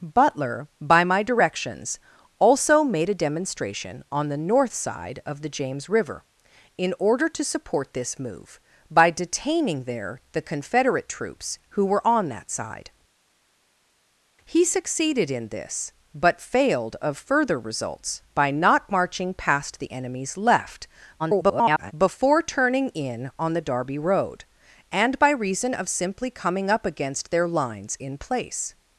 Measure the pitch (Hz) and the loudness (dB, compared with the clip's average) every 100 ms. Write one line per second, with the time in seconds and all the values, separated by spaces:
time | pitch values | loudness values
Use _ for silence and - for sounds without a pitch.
0 | 165 247 294 - 131 113 143 _ 147 165 | 0 4 4 2 -4 -6 -10 _ 4 6
1 | 175 190 214 240 165 - 127 73 - - | 6 2 2 4 4 2 -8 -8 -10 -10
2 | _ - _ _ 202 269 - 302 294 170 | _ -20 _ _ 6 6 6 4 4 2
3 | 175 196 151 156 185 - 107 101 92 139 | 0 0 0 -2 -6 -6 -6 -6 -10 -14
4 | - 143 147 143 165 247 254 - - - | -6 -4 -2 -2 2 2 2 -2 -6 -6
5 | 87 143 - 143 151 143 131 139 - 220 | -10 -10 -10 -8 -8 -6 -6 -6 0 0
6 | 143 92 _ _ _ _ _ - 185 - | 0 -8 _ _ _ _ _ -4 -4 2
7 | 196 247 320 - 294 302 - 156 143 131 | 2 2 0 -2 -4 -4 -2 -4 -4 -6
8 | 120 - 127 78 - - _ _ _ 160 | -6 -6 -8 -10 -16 -20 _ _ _ 6
9 | 170 160 180 - 269 330 269 143 123 120 | 6 4 -6 -4 -2 0 0 -2 -4 -6
10 | 98 127 _ 160 - 147 - 240 262 156 | -8 -10 _ -6 -4 -8 0 2 4 0
11 | - - 104 - - - _ - 196 202 | -4 -8 -8 -8 -12 -12 _ -2 2 2
12 | 220 233 170 110 - - 110 - - _ | 2 2 0 -6 -10 -8 -8 -12 -16 _
13 | _ _ _ _ _ _ _ _ _ _ | _ _ _ _ _ _ _ _ _ _
14 | _ _ _ _ - 320 349 381 - - | _ _ _ _ 0 2 4 2 -2 -2
15 | 320 262 151 127 110 107 - - - _ | 0 0 0 -2 -6 -10 -8 -8 -8 _
16 | _ 147 175 - - 247 277 139 113 - | _ 2 2 2 -2 2 2 2 -2 -4
17 | 151 139 - 285 294 143 110 110 98 - | -4 -4 0 0 2 -2 -4 -6 -6 -6
18 | - - _ - 143 143 180 285 - 190 | -10 -10 _ 0 2 4 4 4 2 0
19 | 180 - 185 190 - 143 - - - 127 | 0 -2 -6 -4 0 0 -2 -12 -12 -10
20 | 127 127 135 185 220 190 - - - - | -8 -8 -10 -2 2 2 2 -16 -20 -20
21 | - _ - 196 185 - 151 151 196 156 | -20 _ 0 2 2 4 2 2 -2 0
22 | 185 - 269 302 330 - 254 262 269 160 | 0 4 4 4 2 0 2 2 -2 -4
23 | 135 117 131 - 160 165 160 127 127 143 | -6 -6 -8 -4 -2 -2 -2 -2 -2 -4
24 | 160 190 104 - - _ _ - _ 185 | 0 0 0 -8 -20 _ _ -20 _ 0
25 | 233 262 285 285 196 185 156 - 180 - | 0 4 4 4 -2 -2 -2 -4 -6 -4
26 | 180 196 254 - 185 185 196 220 196 147 | -4 -4 -8 -4 -2 -2 0 0 -2 -4
27 | 139 139 - 170 175 165 127 104 101 - | -6 -6 -2 0 0 0 -2 -6 -12 -10
28 | 135 143 - 247 - - - _ _ | -10 -12 -6 -6 -4 -10 -10 _ _